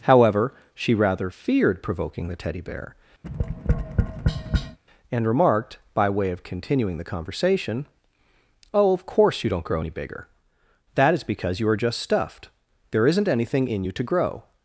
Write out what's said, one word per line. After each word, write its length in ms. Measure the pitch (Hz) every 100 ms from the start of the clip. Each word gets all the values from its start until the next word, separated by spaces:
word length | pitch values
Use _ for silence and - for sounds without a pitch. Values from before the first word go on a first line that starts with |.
However, 520 | - 131 113 101 120 - _
she 180 | - -
rather 360 | 110 101 92 92
feared 560 | - - 269 170 92
provoking 460 | - 87 82 - 87
the 80 | 90
Teddy 240 | 85 87
bear, 340 | 87 - - - _ _ - - - - - - - - - - - - - - - - _ _ _
and 160 | 120 113
remarked, 520 | 127 175 107 - - _
by 140 | - 101
way 200 | 101 95
of 140 | 87
continuing 540 | - 90 - 143 104 80
the 60 |
conversation: 840 | 85 90 - - 180 190 - 117 143 _ _ _ _ _ _ _ _
"Oh, 200 | 208 202
of 140 | 185 -
course, 360 | - 208 -
you 80 | 113
don't 140 | 90
grow 160 | - 82
any 120 | 80
bigger. 380 | 76 71 - - _ _ _ _ _ _
That 200 | - 139
is 80 | 170
because 380 | - 104 90 92
you 80 | 107
are 80 | 104
just 240 | 117 -
stuffed. 500 | - 208 80 - - _ _ _ _
There 160 | 113 123
isn't 220 | 180 202
anything 400 | 123 113 139 127
in 160 | 104
you 100 | 92
to 120 | -
grow." 420 | 120 175 117 - - _